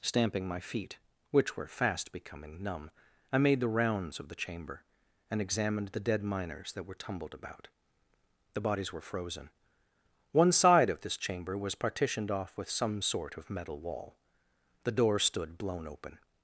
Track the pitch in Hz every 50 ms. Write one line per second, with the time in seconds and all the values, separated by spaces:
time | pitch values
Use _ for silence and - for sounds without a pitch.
0 | - - - 120 117 107 - 98 92 95 87 90 - - - 113 95 - - -
1 | _ _ _ _ _ _ - 143 135 - - - 73 - - - 123 113 90 85
2 | - - - 80 _ - - 71 76 76 78 87 101 101 90 78 76 76 _ _
3 | _ _ _ _ _ _ - 131 143 143 139 131 120 117 110 113 117 113 110 98
4 | 92 80 - - 73 71 - - - - 85 85 82 - - - _ _ _ _
5 | _ _ _ _ _ _ 107 107 101 95 101 110 107 107 107 104 101 98 - -
6 | 98 113 110 107 101 104 98 95 90 85 76 78 95 - - 101 87 95 92 _
7 | - - 101 85 82 76 - 69 - - - - - - _ _ _ _ _ _
8 | _ _ _ _ _ _ _ _ _ _ _ 107 104 107 104 98 95 - - -
9 | - - - 92 90 87 - 78 69 73 _ _ _ _ _ _ _ _ _ _
10 | _ _ _ _ _ _ - 147 170 180 170 - - 180 180 165 127 98 82 -
11 | - 104 - - - - 95 90 87 90 95 101 101 98 - _ - 110 - -
12 | 143 127 - 117 107 101 101 98 95 - - - 95 - - - 123 110 107 104
13 | 98 - - 95 80 71 - - 82 - 104 90 85 - 76 73 80 85 76 64
14 | - - - _ _ _ _ _ _ _ _ _ _ _ _ _ _ 123 110 117
15 | 120 110 104 101 - - - 98 82 80 85 82 104 95 90 85 80 78 71 -
16 | - 69 - - _ _ _ _